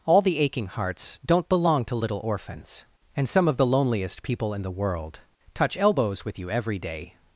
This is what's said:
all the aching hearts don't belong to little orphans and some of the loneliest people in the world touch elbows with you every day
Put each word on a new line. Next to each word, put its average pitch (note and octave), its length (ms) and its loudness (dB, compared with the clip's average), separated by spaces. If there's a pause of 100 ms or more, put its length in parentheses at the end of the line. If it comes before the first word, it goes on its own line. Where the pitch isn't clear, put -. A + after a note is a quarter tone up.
all F#3 160 6
the F3+ 180 2
aching C#3 260 0
hearts - 580 -6
don't E3+ 240 2
belong E3 380 2
to B2 100 -4
little A2 260 -2
orphans F#2+ 640 -8 (300)
and C#3 140 0
some F#3 180 4
of C#3 100 2
the C3 100 4
loneliest A#2+ 560 0
people A#2 280 -2
in G2+ 120 -6
the F#2 80 -4
world F2+ 480 -4 (340)
touch - 240 0
elbows C#3+ 480 2
with G#2+ 140 -8
you F2+ 100 -8
every G#2+ 300 -2
day E2 380 -8 (180)